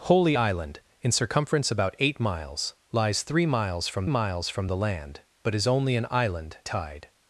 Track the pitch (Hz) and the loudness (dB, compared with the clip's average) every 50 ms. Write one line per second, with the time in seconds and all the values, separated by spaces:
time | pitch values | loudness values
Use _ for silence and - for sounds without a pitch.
0 | - - 175 185 180 165 143 123 117 107 95 85 80 76 73 - _ _ _ _ | 6 6 6 6 6 4 4 4 2 2 0 -2 -4 -8 -10 -14 _ _ _ _
1 | - 123 - - 127 - - 147 147 - - 151 135 - 117 104 98 95 - - | 0 0 2 2 0 2 2 0 2 2 0 0 0 0 0 0 0 0 0 0
2 | 135 143 143 - 117 107 90 82 78 69 69 - - - - _ _ _ - 113 | -2 -2 0 0 -2 -2 0 -2 -6 -8 -8 -6 -8 -8 -8 _ _ _ 0 0
3 | 110 107 101 - - - 147 165 170 160 135 113 107 95 87 87 87 - - 101 | 2 2 0 -2 -4 0 0 0 2 2 2 0 0 0 -2 -4 -4 -4 -4 -2
4 | 95 160 143 120 110 98 90 87 85 - - - 95 92 92 92 104 107 95 80 | 0 0 0 0 0 0 -2 -4 -4 -4 -4 -4 -2 -2 0 0 0 0 -2 -4
5 | 73 71 71 - _ _ _ _ _ 117 104 107 101 123 127 135 135 135 127 117 | -8 -12 -14 -16 _ _ _ _ _ -2 0 0 2 2 2 2 2 2 0 0
6 | 117 120 127 123 123 104 87 82 80 80 - - _ - - 101 82 73 71 76 | 0 0 0 0 0 0 -2 -4 -8 -10 -14 -14 _ -6 -6 -6 -6 -6 -12 -16
7 | - - _ _ _ | -18 -20 _ _ _